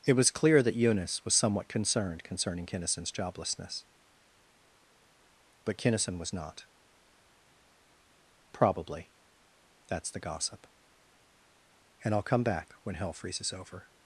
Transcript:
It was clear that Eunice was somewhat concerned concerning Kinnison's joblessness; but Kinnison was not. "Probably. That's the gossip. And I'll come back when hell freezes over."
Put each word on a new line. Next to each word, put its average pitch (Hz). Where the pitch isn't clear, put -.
It 139
was 123
clear 156
that 113
Eunice 113
was -
somewhat 104
concerned 101
concerning 87
Kinnison's 87
joblessness; -
but 104
Kinnison 107
was 82
not. 78
"Probably. 87
That's -
the 101
gossip. -
And 107
I'll 104
come 123
back 92
when 92
hell 87
freezes -
over." 92